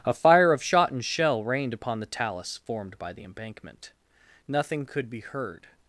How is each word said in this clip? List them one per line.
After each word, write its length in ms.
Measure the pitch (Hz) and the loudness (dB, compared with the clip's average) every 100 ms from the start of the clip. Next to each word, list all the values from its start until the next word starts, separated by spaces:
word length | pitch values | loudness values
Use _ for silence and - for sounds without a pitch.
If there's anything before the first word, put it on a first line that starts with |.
A 120 | - | -2
fire 360 | - 160 175 180 | 4 8 8 8
of 120 | 147 | 4
shot 260 | - 175 175 | 4 4 4
and 160 | 131 | 0
shell 380 | - - 160 117 | -6 0 0 0
rained 320 | 107 131 135 | -2 -4 -4
upon 240 | 113 123 113 | -6 -6 -6
the 80 | 107 | -6
talus 520 | - 113 90 - - | -4 -4 -4 -10 -14
formed 320 | - 113 98 - | -8 -8 -8 -10
by 160 | 87 | -12
the 100 | 92 | -12
embankment. 720 | 95 92 110 104 76 - - _ _ _ _ _ - | -16 -14 -14 -14 -20 -20 -20 _ _ _ _ _ -4
Nothing 380 | 143 147 156 135 | -4 -2 -6 -4
could 240 | 147 123 | -6 -6
be 100 | 113 | -10
heard 460 | - 139 113 82 - _ | -10 -8 -8 -10 -20 _